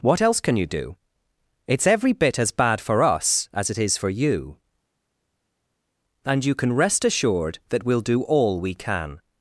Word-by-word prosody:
"What 135 - +2
else 225 +1 +4
can 120 - 0
you 95 - -1
do? 80 - -8 0.7
It's 130 +8 +1
every 225 +6 +4
bit 240 - +1
as 115 -3 +1
bad 110 -3 +1
for - - +1
us - - +2
as 100 -2 -2
it - - -6
is 105 -4 +1
for 100 - -3
you, 135 +9 -3 1.7
and 135 -1 0
you 140 -1 0
can 125 -2 -1
rest 195 - +2
assured 85 - 0
that 120 +1 -3
we'll 120 -1 +1
do 120 +3 0
all 105 - +1
we 95 +1 -5
can." 85 -6 -7
120 Hz, 180 wpm, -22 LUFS, 95-140 Hz, 1.7 s, else